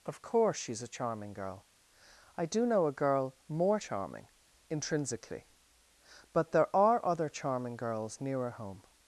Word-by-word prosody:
"Of - - -9
course 225 -8 +3
she's 120 -2 -5
a 120 - -8
charming 110 -5 -6
girl. 95 -1 -10 0.7
I 170 - -1
do 220 +8 +1
know 220 -9 +4
a - - +1
girl 135 -2 +1
more 180 +7 +3
charming, 100 - -7 0.4
intrinsically. 145 -5 -3 0.9
But 165 -1 +1
there 160 +2 +4
are 220 +5 +7
other 170 -3 +1
charming 125 -5 -4
girls 110 -1 -5
nearer 130 -3 -3
home." 100 -5 -13
135 Hz, 145 wpm, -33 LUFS, 115-170 Hz, 0.9 s, are